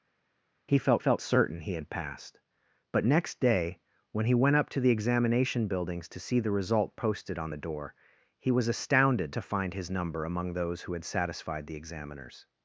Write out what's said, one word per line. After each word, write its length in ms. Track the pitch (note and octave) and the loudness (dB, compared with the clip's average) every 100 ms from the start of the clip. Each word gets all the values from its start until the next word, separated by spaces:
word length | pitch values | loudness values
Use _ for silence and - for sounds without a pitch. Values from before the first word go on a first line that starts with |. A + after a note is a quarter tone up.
| _ _ _ _ _ _ - | _ _ _ _ _ _ 2
He 80 | C#3 | 2
felt 240 | - A#2 | 4 4
felt 240 | C#3 B2 | 4 0
certain 400 | - B2 - E2+ | 4 4 4 -2
he 140 | D#2+ | -4
had 160 | E2+ D#2 | -6 -4
passed; 500 | F#2 D2 C#2 - _ _ _ _ _ _ | -6 -6 -10 -16 _ _ _ _ _ _
but 100 | A2 | 0
next 380 | G2 D3+ - - | 4 2 0 0
day, 400 | B2+ G2+ E2+ - _ _ _ | 2 4 0 -6 _ _ _
when 120 | A2 | -2
he 80 | A2+ | 2
went 220 | B2 C3+ | 4 4
up 140 | D3 C#3+ | 4 2
to 100 | C#3 | 2
the 100 | B2 | 2
examination 800 | A2+ G#2+ A#2+ A#2 A#2+ C3 B2 G#2+ | 4 2 2 2 2 0 0 0
buildings 400 | F#2 F2 F2 - | 0 -2 -4 -8
to 120 | - | -14
see 200 | - B2 | -2 0
the 140 | A2 | 2
result 420 | G2+ F#2 A2 G2 | 0 2 0 0
posted 420 | - A2+ G2+ - E2+ | -2 -2 -2 -6 -6
on 140 | D#2+ | -4
the 80 | D2+ | -6
door, 380 | E2 D2+ C#2+ _ _ _ _ _ | -6 -6 -8 _ _ _ _ _
he 140 | C3 | 0
was 180 | B2 A#2 | 2 2
astounded 680 | - - C3 C3+ A#2+ D#2 | -2 2 4 4 2 0
to 80 | A#2 | -4
find 320 | - G2+ F#2 | -2 -2 -2
his 160 | F2+ E2+ | -4 -4
number 340 | F#2 F2 D#2+ | -2 -2 -4
among 300 | D#2+ F2 F2+ | -4 -4 -4
those 300 | F2 F2 F2 | -2 -4 -4
who 100 | - | -6
had 120 | F2 | -8
satisfied 600 | - G2 E2+ E2 - D#2 | -4 -2 -2 -4 -6 -8
the 120 | D2+ D#2 | -6 -10
examiners. 680 | D#2 D#2+ D2 C#2+ B1 - - _ | -10 -10 -10 -12 -14 -20 -20 _